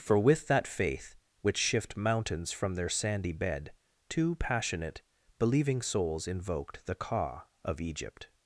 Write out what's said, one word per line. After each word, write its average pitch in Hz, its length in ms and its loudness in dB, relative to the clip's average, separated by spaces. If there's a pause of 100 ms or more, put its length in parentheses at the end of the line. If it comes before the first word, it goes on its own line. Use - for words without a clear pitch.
For 104 160 4
with 131 300 4
that 135 180 2
faith - 500 -4 (280)
which 101 160 2
shift - 360 0
mountains 104 560 0
from 95 220 -2
their 87 160 0
sandy 98 440 0
bed, 78 380 -4 (380)
two 165 260 2
passionate, 92 680 -2 (340)
believing 131 460 2
souls 80 440 0
invoked 90 600 -4
the 90 80 -2
Ka 78 500 -4 (180)
of 76 160 -4
Egypt. 76 480 -6 (180)